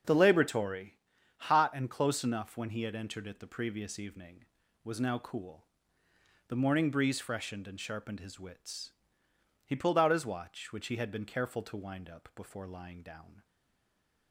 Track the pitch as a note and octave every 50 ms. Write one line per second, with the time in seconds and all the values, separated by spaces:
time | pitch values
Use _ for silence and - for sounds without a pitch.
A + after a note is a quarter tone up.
0 | _ - D#3 D#3 F3+ G3+ F#3+ E3 C#3+ - - A#2 G#2 G2 F#2+ F#2 F#2+ G2+ _ _
1 | _ _ _ _ _ _ _ _ - - D#3 D#3 D#3 - - C#3 C3 A#2+ - -
2 | C#3+ C#3+ C#3 - - A#2+ A#2 A2 G#2 - - A#2 A#2 A2 G#2+ A#2 A2+ A2 G2+ A2
3 | A2 G#2+ - A2 G#2 G#2 G2 _ - - - - A#2+ A#2 G#2 G#2+ G#2 F#2+ - -
4 | G2+ G2+ G2 F#2+ F2+ E2+ F2 F#2+ - _ _ _ _ _ _ _ _ A2+ A#2 G#2
5 | B2+ B2+ B2 A#2+ - - - A2+ F2+ F2+ D#2 D#2 _ _ _ _ _ _ _ _
6 | _ _ _ _ _ _ _ _ _ _ B2 B2 C3+ C3+ C#3+ D#3 E3 D3 C#3+ C#3
7 | C#3 C3+ C3 - - - A#2 G#2+ - - G#2+ G2+ F#2+ G2+ F#2+ G2 - - A2 G#2+
8 | - - G#2+ F#2+ F2+ F#2+ - - F#2 F2+ F2 _ _ - - - - - _ _
9 | _ _ _ _ _ _ _ _ _ _ _ _ _ _ C#3+ C3+ - F3 E3+ E3
10 | D#3+ D#3 E3 E3 D3+ A2+ F#2 E2+ - - _ - - - - G#2+ - - A#2+ A2+
11 | A#2+ G#2 G2 G#2+ G#2 - - B2+ B2+ B2 - A#2 G#2 - - G#2 F#2+ G2 F#2+ F#2
12 | F2+ E2+ E2 E2 _ - _ - F#2+ - - G2+ F#2+ F#2 F#2 F2+ F2 F2+ F2 F2
13 | E2+ F#2 D#2+ D#2+ E2+ F2 - G2+ _ _ _ _ _ _ _ _ _ _ _ _
14 | _ _ _ _ _ _